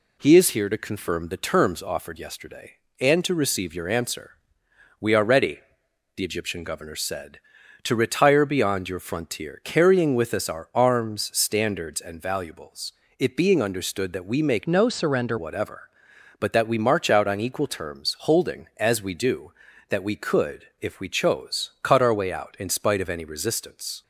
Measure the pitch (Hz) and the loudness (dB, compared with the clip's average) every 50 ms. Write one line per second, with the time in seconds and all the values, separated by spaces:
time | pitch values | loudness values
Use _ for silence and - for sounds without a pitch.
0 | _ _ _ _ - 139 160 180 180 - - 113 101 98 107 - - - 107 - | _ _ _ _ 6 10 10 10 10 6 0 -2 -2 -2 -4 -6 -4 -8 -8 -6
1 | - - 85 82 85 85 92 - - - - 185 151 101 85 - 95 95 87 78 | -2 -2 -2 -2 -2 -6 -8 -8 -6 0 2 2 2 2 0 -6 -6 -6 -6 -6
2 | - - 82 82 80 73 - - - - - - - - _ _ _ _ _ _ | -6 -8 -14 -14 -14 -14 -14 -16 -16 -18 -18 -18 -20 -20 _ _ _ _ _ _
3 | 135 131 156 180 175 - 185 165 143 - - - 92 85 78 90 82 87 110 120 | 2 2 2 2 2 -2 0 0 0 0 -2 -4 -4 -6 -6 -8 -4 -2 0 -2
4 | 120 - - - - - _ _ _ _ _ _ _ _ _ _ - _ _ _ | -2 -2 -8 -10 -12 -20 _ _ _ _ _ _ _ _ _ _ -20 _ _ _
5 | 101 107 110 110 104 104 127 135 107 80 71 - _ _ _ _ _ _ _ _ | 0 4 4 4 4 6 4 4 4 2 -4 -10 _ _ _ _ _ _ _ _
6 | _ _ _ - 95 82 - 87 80 - - 87 82 82 80 76 80 78 78 - | _ _ _ -8 -8 -6 -6 -8 -8 -8 -10 -10 -8 -8 -10 -10 -10 -12 -10 -8
7 | - - 85 71 71 73 73 - _ _ _ _ _ - - _ _ - 123 110 | -6 -6 -8 -10 -10 -14 -20 -20 _ _ _ _ _ -20 -20 _ _ -2 0 0
8 | 113 - - - 143 143 143 147 147 143 147 135 110 98 101 95 92 90 92 87 | 2 0 2 4 6 6 6 6 4 2 2 0 2 2 0 -2 -4 -6 -8 -10
9 | - - 95 85 87 _ - - 78 71 69 - _ - - 156 170 185 190 185 | -8 -8 -8 -8 -8 _ -10 -10 -10 -12 -12 -14 _ -2 2 4 6 6 6 4
10 | 165 147 131 120 117 - - 95 - - 82 80 82 _ _ 117 123 127 123 120 | 4 2 2 0 0 0 -2 -4 -4 -6 -8 -8 -12 _ _ 2 4 4 4 0
11 | 113 110 107 104 - - - - - - - 107 110 107 101 90 82 78 76 - | -2 -6 -6 -8 -8 -6 -2 -2 -2 0 0 0 0 0 -2 -4 -8 -8 -10 -12
12 | - 90 82 82 - 92 95 98 90 80 73 - 71 - _ - - - _ _ | -12 -12 -14 -10 -6 -4 -4 -4 -6 -8 -14 -18 -20 -20 _ -14 -14 -14 _ _
13 | _ _ _ _ 143 127 _ - 170 196 196 151 107 98 92 92 85 - - - | _ _ _ _ -2 -2 _ 0 4 4 4 4 2 0 -2 -4 -6 -6 -4 -4
14 | 95 92 90 92 87 95 117 147 156 143 120 98 - 165 170 185 220 247 - - | -6 -4 -6 -10 -6 -4 -2 0 2 2 0 0 0 0 2 2 2 2 0 -2
15 | - 151 135 123 120 113 120 113 82 78 80 95 104 - - - - _ _ _ | -2 0 0 0 -2 -2 -4 -6 -6 -8 -4 -4 -6 -6 -6 -18 -20 _ _ _
16 | _ _ _ - - - _ _ - 101 - 113 113 110 117 110 110 123 151 170 | _ _ _ -20 -20 -20 _ _ -4 2 2 2 2 2 0 0 2 2 2 2
17 | - - 117 104 104 101 101 101 110 127 127 - 147 - - - 85 73 73 69 | 4 4 4 4 4 2 -2 -2 -4 -6 -2 -4 -4 -4 -4 -10 -10 -10 -10 -8
18 | - - - - - - 156 180 160 90 67 67 - _ _ - 107 113 120 107 | -8 -8 -8 -4 2 4 4 4 4 0 -8 -10 -16 _ _ -2 0 0 0 0
19 | 98 98 90 80 120 127 95 69 73 - _ _ - - - - _ _ 104 101 | -2 -6 -4 -2 0 -2 -2 -2 -8 -18 _ _ -20 -20 -20 -20 _ _ -4 -2
20 | 92 104 104 - - - - 165 90 73 67 60 - _ _ _ - 98 - - | -2 -4 -4 -4 -4 0 2 2 2 0 -6 -12 -18 _ _ _ -10 -8 -8 -8
21 | 95 87 - - - 170 107 65 65 - - - - - _ _ - - 135 131 | -10 -6 -4 0 0 0 0 0 -6 -10 -8 -8 -8 -10 _ _ 2 4 4 6
22 | 127 120 110 104 95 92 82 76 67 - - - 101 90 - - - 107 104 98 | 6 4 2 2 -2 -4 -4 -6 -8 -12 -12 -10 -6 -6 -6 -2 0 0 0 0
23 | 92 87 87 85 80 76 78 78 85 113 - - - 67 - _ - - - - | -2 -4 -6 -8 -8 -12 -10 -6 -4 -4 -4 -4 -8 -12 -18 _ -12 -12 -12 -12
24 | _ | _